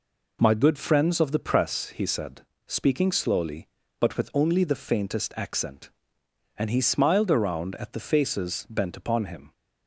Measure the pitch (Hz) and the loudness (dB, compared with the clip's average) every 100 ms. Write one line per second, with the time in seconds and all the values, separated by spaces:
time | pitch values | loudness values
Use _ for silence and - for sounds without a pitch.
0 | _ _ _ _ 110 110 147 151 - 147 | _ _ _ _ 2 6 4 2 0 2
1 | 160 175 143 139 - 101 82 - - - | 2 2 0 0 2 2 2 -6 -10 -6
2 | 95 - 71 65 _ _ _ - 139 131 | -4 -4 -8 -12 _ _ _ 0 0 2
3 | 185 - - 98 82 78 - _ _ _ | 0 0 0 0 0 -6 -14 _ _ _
4 | 117 - 113 143 160 180 165 135 - 113 | 0 0 -2 0 2 2 0 -2 0 -2
5 | 101 107 - - 101 - 73 69 - _ | 0 -4 -6 -8 -6 -6 -6 -10 -20 _
6 | _ _ _ _ _ - 110 123 123 - | _ _ _ _ _ -6 -2 0 0 2
7 | 143 196 208 135 101 82 87 - - 110 | 2 2 2 2 0 -2 -4 -6 -8 -10
8 | - 151 139 - 90 - - 113 92 - | 0 0 2 -2 -4 -6 -6 -4 -2 -4
9 | - 117 92 80 71 _ _ _ | -2 -2 -2 -8 -16 _ _ _